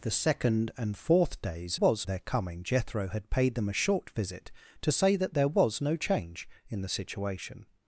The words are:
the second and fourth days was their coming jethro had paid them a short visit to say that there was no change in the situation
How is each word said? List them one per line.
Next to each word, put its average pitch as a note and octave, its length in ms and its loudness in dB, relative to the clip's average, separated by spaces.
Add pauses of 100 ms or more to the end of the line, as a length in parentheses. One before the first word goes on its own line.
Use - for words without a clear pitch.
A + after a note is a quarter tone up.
the A#2 100 -2
second A2+ 640 2
and G#2+ 200 -4
fourth - 460 2
days F2 360 -6
was D3 320 2
their F#2+ 180 -4
coming F2+ 440 -4
jethro A2+ 460 0
had G#2 200 -6
paid C3 260 2
them G#2+ 120 0
a G2 60 -2
short - 360 0
visit F#2 400 -4 (340)
to D3+ 80 2
say G3 260 4
that F#3 160 -2
there C#3+ 160 4
was D3+ 320 2
no D3 160 0
change F2 500 -4 (220)
in G2 140 -4
the F#2+ 60 -4
situation G2 760 -6 (240)